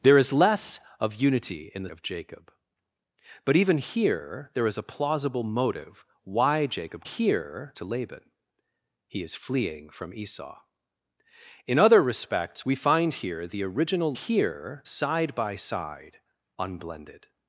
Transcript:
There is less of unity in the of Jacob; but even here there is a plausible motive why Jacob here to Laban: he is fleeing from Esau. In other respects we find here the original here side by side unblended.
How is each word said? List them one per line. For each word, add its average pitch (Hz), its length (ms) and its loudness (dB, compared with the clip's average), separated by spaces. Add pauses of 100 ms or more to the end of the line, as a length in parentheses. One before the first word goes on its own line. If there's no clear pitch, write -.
There 139 140 10
is 135 160 4
less 185 460 2 (200)
of 110 140 -2
unity 107 640 0
in 98 80 -6
the 92 60 -8
of 80 140 -14
Jacob; - 500 -10 (920)
but 135 120 4
even 185 220 4
here 123 760 -2
there 120 120 0
is 104 120 0
a - 40 -6
plausible 143 600 -2
motive 107 640 -2 (180)
why 135 440 2
Jacob 82 380 -8
here 120 720 -2
to - 100 -12
Laban: 107 460 -8 (760)
he 95 160 -6
is - 140 -6
fleeing 82 540 -4
from 85 240 -12
Esau. 101 480 -12 (1040)
In 123 100 2
other 214 240 8
respects 104 600 -2
we 131 100 0
find 160 420 2
here 87 300 -6
the 98 180 -4
original 156 500 0
here 117 760 -2
side 151 480 -2
by 104 220 -2
side 78 640 -8 (400)
unblended. 85 680 -10 (220)